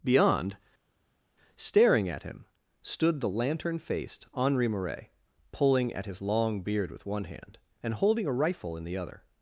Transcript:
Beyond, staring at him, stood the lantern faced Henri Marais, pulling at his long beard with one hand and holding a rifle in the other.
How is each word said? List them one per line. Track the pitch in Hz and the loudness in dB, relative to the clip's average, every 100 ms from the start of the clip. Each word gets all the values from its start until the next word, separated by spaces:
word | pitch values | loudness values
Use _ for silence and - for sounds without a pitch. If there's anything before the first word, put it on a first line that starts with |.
Beyond, | 127 127 190 87 92 - _ _ _ _ _ _ _ _ _ - | 4 4 6 2 -2 -8 _ _ _ _ _ _ _ _ _ -12
staring | - 202 233 127 92 | 0 6 6 6 2
at | 73 | -4
him, | - - - _ _ _ | -10 -14 -18 _ _ _
stood | - - 160 156 | -16 0 0 2
the | 117 | -2
lantern | 104 123 156 170 165 | 0 -2 -2 -4 -6
faced | - 87 - - - | -4 -4 -4 -12 -10
Henri | 131 131 135 120 | -2 2 2 2
Marais, | 101 90 - - _ _ _ _ | 0 -2 -6 -12 _ _ _ _
pulling | - 139 131 123 | 0 4 4 0
at | - 101 | -4 -8
his | 95 | -6
long | 101 110 113 104 | -2 0 0 -2
beard | 92 104 90 | -2 -2 -2
with | - 98 | -6 -6
one | 104 | -6
hand | 85 82 - - _ _ | -6 -10 -16 -20 _ _
and | 117 | -6
holding | 113 202 220 175 | 0 2 2 0
a | |
rifle | 123 156 180 85 82 | 0 -2 -2 -8 -8
in | |
the | 82 92 | -6 -6
other. | 87 - _ _ | -6 -12 _ _